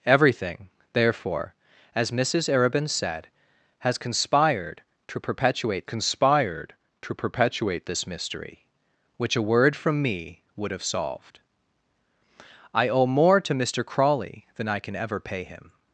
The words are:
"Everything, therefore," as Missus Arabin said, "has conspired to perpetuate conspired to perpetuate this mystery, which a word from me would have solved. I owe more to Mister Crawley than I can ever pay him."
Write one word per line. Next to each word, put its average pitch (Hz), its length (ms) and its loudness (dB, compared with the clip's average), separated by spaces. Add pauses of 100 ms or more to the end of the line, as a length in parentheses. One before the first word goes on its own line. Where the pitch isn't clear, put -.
"Everything, 120 640 2 (220)
therefore," 113 600 0 (400)
as 113 180 -2
Missus 147 360 -2
Arabin 139 420 2
said, 82 380 -6 (520)
"has 123 200 -2
conspired 123 800 0 (260)
to - 120 -8
perpetuate 117 680 -2
conspired 117 880 0 (280)
to - 120 -10
perpetuate 104 760 -2
this 90 200 -6
mystery, 80 580 -12 (520)
which 120 180 -2
a 117 60 0
word 120 340 4
from 147 260 -2
me 87 400 -4 (140)
would 101 160 -6
have 92 120 -8
solved. - 580 -6 (1300)
I 117 140 4
owe 127 200 4
more 170 340 6
to 156 120 -4
Mister 123 300 -2
Crawley 135 720 0
than 110 140 -4
I 104 100 -2
can 101 160 -10
ever 104 240 -4
pay 92 240 -8
him." 85 300 -18 (200)